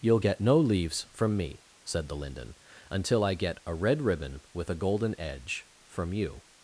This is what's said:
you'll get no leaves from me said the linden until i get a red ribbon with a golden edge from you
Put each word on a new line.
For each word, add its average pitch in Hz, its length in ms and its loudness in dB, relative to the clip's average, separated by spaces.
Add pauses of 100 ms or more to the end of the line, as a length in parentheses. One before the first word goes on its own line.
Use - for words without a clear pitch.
you'll 113 160 6
get 101 220 2
no 123 180 6
leaves 101 540 2
from 107 240 0
me 80 300 -4 (180)
said 78 240 -4
the 73 80 -8
linden 67 400 -10 (340)
until 101 320 0
i 98 120 2
get 87 320 -2
a 85 80 -6
red 110 280 0
ribbon 73 380 -2 (140)
with 87 160 -6
a 82 120 -4
golden 104 380 0
edge 69 480 -8 (160)
from 87 300 -6
you 101 300 -4 (200)